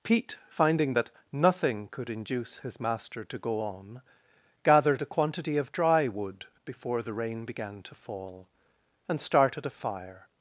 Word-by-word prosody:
Pete, 230 Hz, +3 st, +2 dB
finding 155 Hz, -4 st, +3 dB
that 120 Hz, -1 st, +1 dB, 0.2 s
nothing 140 Hz, -, +3 dB
could 120 Hz, +3 st, -9 dB
induce 115 Hz, +2 st, -5 dB
his 125 Hz, -, -11 dB
master 115 Hz, 0 st, -4 dB
to -, -, -9 dB
go 115 Hz, -2 st, -3 dB
on, 105 Hz, +2 st, -7 dB, 0.6 s
gathered 150 Hz, -2 st, +7 dB
a -, -, -7 dB
quantity 155 Hz, -1 st, 0 dB
of 140 Hz, -2 st, -1 dB
dry 165 Hz, -4 st, +5 dB
wood 100 Hz, -4 st, -7 dB, 0.2 s
before 120 Hz, -1 st, -4 dB
the 115 Hz, -, -7 dB
rain 115 Hz, +1 st, -5 dB
began 105 Hz, -4 st, -8 dB
to -, -, -14 dB
fall, 95 Hz, -3 st, -11 dB, 0.6 s
and 165 Hz, -3 st, -1 dB
started 140 Hz, 0 st, +4 dB
a 145 Hz, -, -3 dB
fire. 95 Hz, -4 st, -8 dB
120 Hz, 155 wpm, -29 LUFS, 105-150 Hz, 0.6 s, gathered